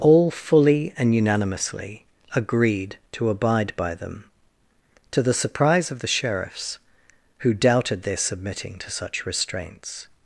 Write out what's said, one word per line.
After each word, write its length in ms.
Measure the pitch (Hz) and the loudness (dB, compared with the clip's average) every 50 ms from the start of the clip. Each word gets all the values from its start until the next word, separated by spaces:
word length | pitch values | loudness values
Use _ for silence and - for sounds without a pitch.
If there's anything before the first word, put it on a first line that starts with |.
All 300 | - 151 156 170 175 165 | 8 8 8 8 6 2
"fully 640 | - - - - 165 156 143 147 147 147 151 175 - | -2 -6 0 4 6 6 8 6 4 2 0 -6 -4
and 160 | - 127 117 113 | 0 2 4 4
unanimously" 920 | 113 107 107 104 104 101 98 95 90 - - - 98 92 98 107 - _ _ _ _ _ _ - | 4 4 4 2 2 0 -2 -2 -4 -6 -6 -6 -10 -12 -12 -14 -18 _ _ _ _ _ _ -4
agreed 640 | 135 110 - - 117 117 113 104 95 95 98 - _ _ _ | -4 -2 0 2 2 2 2 2 -2 -6 -10 -14 _ _ _
to 180 | - - 117 110 | -8 -4 -2 -2
abide 420 | 104 101 120 113 113 110 104 101 - | 0 0 0 2 2 2 0 -2 -4
by 160 | - 90 87 85 | -6 -4 -4 -6
them, 320 | - - 90 87 101 - _ _ _ _ _ _ _ _ _ _ _ _ _ _ _ _ _ | -8 -10 -12 -12 -14 -16 _ _ _ _ _ _ _ _ _ _ _ _ _ _ _ _ _
to 100 | - 147 | -2 0
the 120 | 120 127 120 | 0 0 0
surprise 580 | - - 123 _ - 143 151 165 180 165 - | 0 -2 -6 _ 2 2 4 4 2 0 -2
of 80 | 139 120 | -8 -8
the 80 | - | -6
sheriffs, 720 | - - - - 120 104 92 90 - - - - - - - _ _ _ _ _ _ _ _ _ _ _ _ | -4 -4 -2 -2 -2 -4 -4 -6 -8 -10 -12 -12 -12 -12 -14 _ _ _ _ _ _ _ _ _ _ _ _
who 140 | - 123 110 | 0 0 0
doubted 480 | 101 - 123 120 127 127 - 107 92 | 4 4 4 4 4 0 -2 -6 -6
their 160 | 98 101 95 | -4 -6 -4
submitting 600 | - - - 101 90 95 101 92 - - 95 95 92 | -4 -4 -6 -6 -6 -8 -8 -8 -8 -12 -12 -14 -14
to 100 | - - | -14 -12
such 380 | - - - - - - - | -10 -10 -10 -8 -10 -8 -8
restraints. 800 | 92 90 - - - - 95 82 - - - - - - - - _ _ _ _ | -6 -4 -6 -6 -6 -6 -10 -10 -12 -16 -18 -16 -16 -16 -16 -18 _ _ _ _